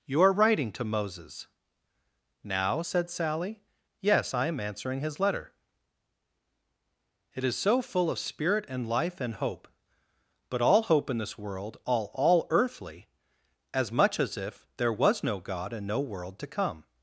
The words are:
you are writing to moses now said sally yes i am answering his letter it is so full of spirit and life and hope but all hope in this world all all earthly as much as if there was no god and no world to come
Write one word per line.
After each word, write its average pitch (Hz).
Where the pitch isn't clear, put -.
you 139
are 190
writing 190
to -
moses 101
now 98
said 170
sally 170
yes 185
i 131
am 160
answering 117
his 151
letter 165
it 127
is 127
so 233
full 180
of 127
spirit 190
and 127
life 139
and 117
hope 107
but 120
all 165
hope 151
in 123
this 107
world 101
all 113
all 165
earthly 104
as 123
much 156
as 135
if 95
there 120
was 147
no 110
god 92
and 104
no 107
world 95
to 143
come 107